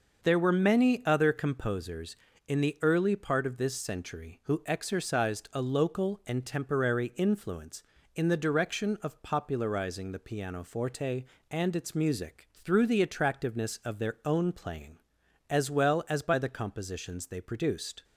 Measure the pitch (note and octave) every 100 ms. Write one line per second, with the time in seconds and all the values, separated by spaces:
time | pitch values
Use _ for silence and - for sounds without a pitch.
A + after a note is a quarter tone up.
0 | _ _ E3 F3 F3+ F3+ G3 A3+ B3+ B3
1 | - D3+ D#3 D3 D3 C3 A2+ F#2+ E2+ E2
2 | E2 - _ _ - C#3 C#3+ - D#3 E3+
3 | G3 G3 - C3+ C3+ B2 C3 C3 - F#2
4 | F2 D#2+ E2 - - D#3 - D#3+ - F#3+
5 | - B2+ A2+ G#2+ - C3+ B2+ C#3 D#3+ -
6 | F#3+ G3+ - B2 B2+ D3 C3 C#3 B2+ A#2+
7 | A#2+ - F#3+ G3+ - E2+ D#2 - _ _
8 | _ - E3+ E3+ D#3 D3+ E3 - G#3 G#3+
9 | D3+ - - D3 - C3 A2+ G#2 F#2 F2+
10 | F#2+ F#2+ - G#2+ F#2+ F2+ F2 A#2 B2 B2
11 | C#3 B2+ C3 _ _ D#3 F3+ E3+ - D#3
12 | D#3 A#2+ E2 - _ - - G3 A#3 A3+
13 | F3 - D3 - C3 A2+ A2 - A#2+ G#2
14 | A2 - D3 D#3+ F3 F3 - D#2+ D2 D#2
15 | _ _ _ _ _ D3 C#3 C#3+ C#3+ D#3+
16 | - D3+ - C3+ C3 - G#2 G#2+ F#2 F2+
17 | - F2 - F#2 - A2+ E3 F2 - -
18 | _